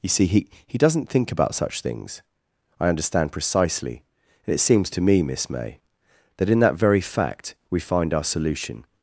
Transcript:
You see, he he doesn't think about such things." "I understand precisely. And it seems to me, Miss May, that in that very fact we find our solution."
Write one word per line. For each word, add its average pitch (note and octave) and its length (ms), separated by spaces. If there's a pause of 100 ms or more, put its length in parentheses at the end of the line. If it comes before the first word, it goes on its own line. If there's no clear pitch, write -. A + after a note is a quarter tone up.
You F#2+ 80
see, - 160
he F#2+ 240 (160)
he - 120
doesn't D#3 320
think B2 220
about - 240
such - 260
things." A1+ 400 (580)
"I F2 100
understand D#2+ 420
precisely. D#2 720 (420)
And D#2+ 100
it - 40
seems G#2 320
to F2+ 100
me, F#2+ 200
Miss C2 280
May, A#1 320 (560)
that F#2+ 120
in A2+ 100
that A2 160
very G2+ 260
fact - 540 (160)
we F2 100
find E2 340
our D#2 100
solution." D2+ 600 (160)